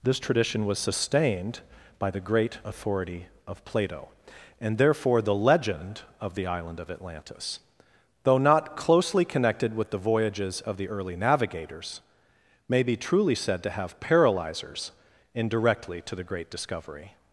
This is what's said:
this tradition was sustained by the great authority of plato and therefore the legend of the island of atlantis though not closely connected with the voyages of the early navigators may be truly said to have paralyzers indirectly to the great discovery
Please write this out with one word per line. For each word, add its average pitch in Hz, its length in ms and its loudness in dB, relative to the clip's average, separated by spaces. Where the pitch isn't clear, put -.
this 131 160 0
tradition 113 460 0
was 101 140 -2
sustained 110 840 -2
by 98 120 -2
the 98 100 -6
great 110 420 0
authority 92 640 -6
of - 180 -14
plato 90 440 -4
and 110 180 -2
therefore 131 420 4
the 104 140 2
legend 104 680 0
of 95 140 -8
the 95 120 -4
island 85 320 -6
of 87 100 -12
atlantis - 680 -12
though 131 160 6
not 151 380 4
closely 175 480 4
connected 117 500 0
with 110 160 -2
the 107 60 -2
voyages 101 640 0
of 101 160 -6
the 95 120 -6
early 92 280 -6
navigators 92 840 -2
may 127 140 4
be 120 120 2
truly 175 400 0
said 92 300 -2
to 98 60 -2
have 95 280 -8
paralyzers 92 920 0
indirectly 110 680 0
to - 120 -10
the 90 80 -8
great 87 280 -8
discovery 82 640 -10